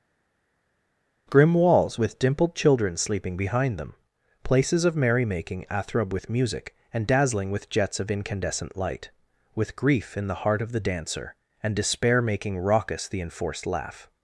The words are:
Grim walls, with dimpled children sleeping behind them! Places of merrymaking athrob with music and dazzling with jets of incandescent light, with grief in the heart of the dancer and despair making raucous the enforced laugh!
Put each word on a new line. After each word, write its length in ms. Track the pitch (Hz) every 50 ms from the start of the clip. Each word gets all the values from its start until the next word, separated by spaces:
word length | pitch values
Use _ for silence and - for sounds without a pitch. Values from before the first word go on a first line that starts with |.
| _ _ _ _ _ _ _ _ _ _ _ _ _ _ _ _ _ _ _ _ _ _ _ _ _ _
Grim 220 | - 139 147 165
walls, 480 | 170 170 175 180 160 107 82 85 -
with 220 | - 113 104 - _
dimpled 340 | - 127 139 - 170 170 -
children 440 | - - 151 139 120 107 95 85
sleeping 380 | 82 - - 107 95 - 95 90
behind 440 | 87 98 92 120 123 135 131 107 78
them! 160 | 71 - - _ _ _ _ _ _ _ _ _ _
Places 420 | - 127 131 139 - 175 170 165
of 100 | 175 156
merrymaking 720 | 156 135 120 117 127 123 107 95 82 - - 95 92 - -
athrob 420 | - 101 95 - - 120 107 95 98
with 160 | 92 - -
music 460 | 113 123 131 110 - - - - _ _ _ _ -
and 140 | 117 110
dazzling 420 | 101 131 135 143 131 113 101 98 95
with 200 | 101 104 - _
jets 300 | - 110 98 92 - -
of 120 | 95 101
incandescent 680 | 104 101 98 - 104 95 90 80 - - - - -
light, 320 | 92 92 87 65 - - - _ _ _ _ _ _ _ _ _
with 200 | 110 107 - -
grief 420 | - 123 139 147 107 - - -
in 100 | 101 101
the 140 | 98 90 -
heart 200 | - 107 107 104
of 100 | 113 110
the 80 | 123 113
dancer 560 | 98 101 92 82 78 - - 71 58 - - _ _ _ _ _ -
and 120 | 107 104
despair 460 | 101 101 - - - - 120 120 123
making 380 | 120 113 104 98 - 107 98 90
raucous 480 | 87 101 104 110 101 - 82 78 -
the 140 | - - 95
enforced 440 | 87 85 - - 90 82 73 - -
laugh! 420 | 101 90 80 60 - - - - _ _ _